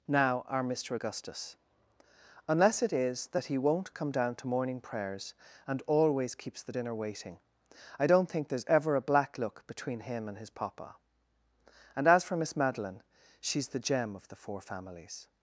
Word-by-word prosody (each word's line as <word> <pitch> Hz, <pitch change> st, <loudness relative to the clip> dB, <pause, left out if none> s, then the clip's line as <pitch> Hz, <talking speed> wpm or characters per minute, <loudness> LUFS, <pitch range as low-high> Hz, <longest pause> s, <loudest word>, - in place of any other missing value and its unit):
Now 135 Hz, -4 st, +4 dB
our 130 Hz, -1 st, -1 dB
Mister 125 Hz, -1 st, -3 dB
Augustus, -, -, -6 dB, 0.9 s
unless 185 Hz, +10 st, +6 dB
it 230 Hz, -7 st, +1 dB
is 125 Hz, -1 st, 0 dB
that 180 Hz, -, -2 dB
he 140 Hz, -4 st, -1 dB
won't 155 Hz, +8 st, +1 dB
come 150 Hz, -3 st, -4 dB
down 120 Hz, -3 st, 0 dB
to 130 Hz, -, -11 dB
morning 130 Hz, 0 st, -1 dB
prayers 100 Hz, -5 st, -7 dB, 0.3 s
and 135 Hz, -1 st, -3 dB
always 150 Hz, -5 st, +3 dB
keeps -, -, -11 dB
the -, -, -11 dB
dinner 120 Hz, -2 st, -4 dB
waiting, 105 Hz, -5 st, -7 dB, 0.6 s
I 140 Hz, -, +3 dB
don't 180 Hz, +3 st, +7 dB
think 160 Hz, -4 st, -3 dB
there's 125 Hz, -6 st, -4 dB
ever 155 Hz, -2 st, +5 dB
a 135 Hz, -, -1 dB
black 145 Hz, -1 st, +4 dB
look 115 Hz, -4 st, -5 dB
between 125 Hz, -5 st, -7 dB
him 115 Hz, -2 st, -7 dB
and 100 Hz, -, -10 dB
his 110 Hz, 0 st, -13 dB
papa. -, -, -9 dB, 1.0 s
And 135 Hz, +4 st, +2 dB
as 175 Hz, +1 st, +10 dB
for 180 Hz, -, -3 dB
Miss 160 Hz, -1 st, -2 dB
Madeline, 120 Hz, -9 st, -1 dB, 0.4 s
she's 140 Hz, -4 st, -1 dB
the 135 Hz, -, -5 dB
gem 120 Hz, -6 st, -1 dB
of 95 Hz, -, -18 dB
the -, -, -16 dB
four 100 Hz, -2 st, -10 dB
families. 95 Hz, -3 st, -12 dB
130 Hz, 180 wpm, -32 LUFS, 115-150 Hz, 1.0 s, as